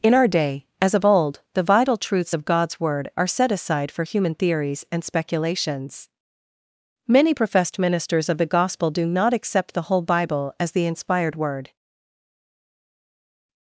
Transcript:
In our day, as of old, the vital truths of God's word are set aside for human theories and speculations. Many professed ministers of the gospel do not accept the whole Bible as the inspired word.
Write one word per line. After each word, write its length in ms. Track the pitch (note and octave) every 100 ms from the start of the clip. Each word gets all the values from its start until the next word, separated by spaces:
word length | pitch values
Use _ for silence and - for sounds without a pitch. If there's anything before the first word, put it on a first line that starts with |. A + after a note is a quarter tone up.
In 120 | A3
our 120 | C4 B3
day, 380 | E3+ D3 C#3 _ _
as 140 | F#3+
of 100 | G3
old, 360 | G3+ G3 D3+ C#3+ _
the 80 | -
vital 340 | F3 G#3 C4
truths 380 | A#3 - F#3+ F3
of 140 | D#3
God's 340 | D3 E3+ E3+ -
word 320 | E3 C#3+ C#3 -
are 100 | F3+
set 240 | - D#3
aside 400 | E3 - D3+ C#3+
for 140 | -
human 320 | D#3+ G#3 F3+
theories 500 | D#3+ F3 E3 C#3+ C#3+ -
and 100 | E3+
speculations. 1080 | - E3+ D#3+ D#3+ E3 F3+ - C#3 C3 - - _ _ _ _ _ _ _ _ _ -
Many 240 | B3+ D#4+
professed 480 | D#4 A3 F#3+ F3 -
ministers 500 | F3+ F3 - E3 D#3+
of 100 | D#3+
the 80 | D#3+
gospel 440 | F3 F3+ - E3
do 160 | D#3+ E3+
not 280 | F3+ A3
accept 400 | A#3 - F#3+ -
the 80 | F3
whole 200 | D#3+ F#3
Bible 500 | E3+ F3 F3 D3 C#3 -
as 140 | E3+
the 140 | F3+ E3+
inspired 500 | E3 - F3+ E3 D#3
word. 340 | D3+ C#3 C3+ _ _ _ _ _ _ _ _ _ _ _ _ _ _ _ _ _ _ _